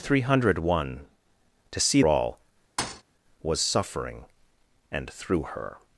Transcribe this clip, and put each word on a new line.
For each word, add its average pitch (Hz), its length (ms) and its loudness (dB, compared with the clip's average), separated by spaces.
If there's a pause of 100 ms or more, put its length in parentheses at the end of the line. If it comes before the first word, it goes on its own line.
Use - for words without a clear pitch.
Three 139 200 2
hundred 123 360 4
one 80 440 -2 (720)
to - 80 -8
see - 260 4
all, 64 340 2 (1000)
was 78 180 0
suffering 64 680 -2 (680)
and 71 180 -6
through - 320 -2
her. 53 380 -10 (180)